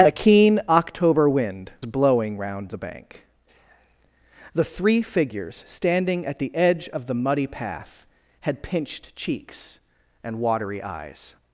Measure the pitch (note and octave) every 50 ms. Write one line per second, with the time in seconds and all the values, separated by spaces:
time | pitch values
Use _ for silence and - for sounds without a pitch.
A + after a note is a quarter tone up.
0 | F#3+ D3+ - - - A3 G#3 G#3 G#3 G#3+ G#3+ G#3 - - D#3+ E3 E3 - - -
1 | F3 E3 D3+ D3+ D3+ D3 C3+ C#3 A#2+ G2+ F#2 F#2+ F#2 - - _ - A#2 A2 C3+
2 | C#3 C#3 B2+ A#2 A2 G#2+ G#2 G2+ G2 G2+ G2 G2 G2+ F2+ G#2+ F2+ - F2 E2+ -
3 | - _ - - _ _ _ _ _ _ _ _ _ _ _ _ _ _ _ _
4 | _ _ _ _ _ _ _ - - - _ B2+ - - - - F3 G#3+ A3+ A#3
5 | A3+ - - F#3 D#3 B2 G#2 G2+ F2+ E2+ - - - - - - - F3 F3 F#3
6 | F#3 F3+ F3+ F3 - - C#3 - C3+ B2+ - E3 F3 F3 F3 E3 - - - D3+
7 | A#2+ B2 B2 A#2+ B2 C3+ C#3+ C#3+ C#3 C3+ - - B2 G#2 E2+ - - - - -
8 | _ _ _ _ _ _ _ _ - D#3+ C3+ - - - F#3+ E3+ D3 - - -
9 | - - _ - - - C#3 - - - - - - - - _ _ _ _ _
10 | _ _ _ _ - A#2 A2 A2+ A#2 A#2 A2+ A2+ G#2+ G2 G2+ G2 F#2+ G2 F2+ D#2+
11 | D2+ D2 C2+ - - - - _ _ _